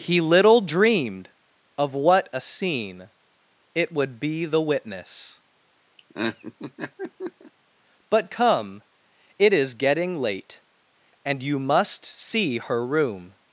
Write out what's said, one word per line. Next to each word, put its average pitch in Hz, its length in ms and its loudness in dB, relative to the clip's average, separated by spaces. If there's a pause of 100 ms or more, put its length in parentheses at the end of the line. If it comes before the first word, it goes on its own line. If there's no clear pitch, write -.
He 175 180 2
little 190 420 6
dreamed 156 680 0 (480)
of 143 160 -2
what 175 400 4
a 131 60 -4
scene 104 720 -6 (680)
it 165 160 0
would 135 300 -2
be 156 240 -4
the 160 160 0
witness. 117 800 -6 (2750)
But 208 220 0
come, 113 520 0 (560)
it 202 140 6
is 135 220 2
getting 156 440 0
late 107 440 -4 (640)
and 139 160 -4
you 139 160 -2
must 143 480 0
see 180 500 -2
her 117 300 -2
room." 113 480 -2 (180)